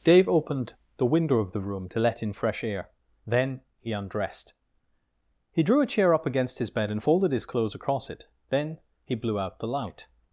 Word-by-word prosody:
Dave 180 Hz, +3 st, +9 dB
opened 150 Hz, -6 st, +1 dB, 0.2 s
the 130 Hz, -, +2 dB
window 155 Hz, 0 st, +4 dB
of 105 Hz, -5 st, 0 dB
the 105 Hz, -, -4 dB
room 95 Hz, -1 st, -6 dB
to 115 Hz, -, -3 dB
let 115 Hz, 0 st, +2 dB
in 105 Hz, -2 st, -3 dB
fresh 110 Hz, +1 st, -2 dB
air, 100 Hz, -6 st, -4 dB, 0.4 s
then 130 Hz, +3 st, +1 dB, 0.2 s
he 115 Hz, -2 st, -7 dB
undressed. 100 Hz, -3 st, -4 dB, 1.0 s
He 165 Hz, -, +3 dB
drew 245 Hz, -, +5 dB
a 280 Hz, -, +3 dB
chair 190 Hz, -7 st, +5 dB
up 160 Hz, 0 st, +2 dB
against 130 Hz, -3 st, 0 dB
his 120 Hz, -4 st, -1 dB
bed 105 Hz, -1 st, -1 dB
and 105 Hz, 0 st, -4 dB
folded 170 Hz, -, +4 dB
his 120 Hz, -, 0 dB
clothes 115 Hz, -4 st, -1 dB
across 140 Hz, -4 st, -1 dB
it. -, -, -12 dB, 0.2 s
Then 150 Hz, +4 st, -1 dB, 0.3 s
he 125 Hz, -, -2 dB
blew 110 Hz, -2 st, -2 dB
out 95 Hz, -2 st, -5 dB
the -, -, -5 dB
light. -, -, -5 dB
125 Hz, 205 wpm, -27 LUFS, 105-155 Hz, 1.0 s, Dave